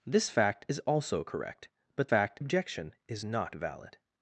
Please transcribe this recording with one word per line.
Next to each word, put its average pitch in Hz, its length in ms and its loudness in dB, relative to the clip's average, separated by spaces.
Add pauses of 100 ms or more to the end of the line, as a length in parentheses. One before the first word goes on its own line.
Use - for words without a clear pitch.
This 190 280 2
fact 104 360 2
is 139 120 -4
also 143 440 0
correct, - 460 -8 (260)
but 135 140 -2
fact 101 340 2
objection 139 560 -2 (140)
is 107 180 -8
not 107 300 -4
valid. 78 440 -8 (240)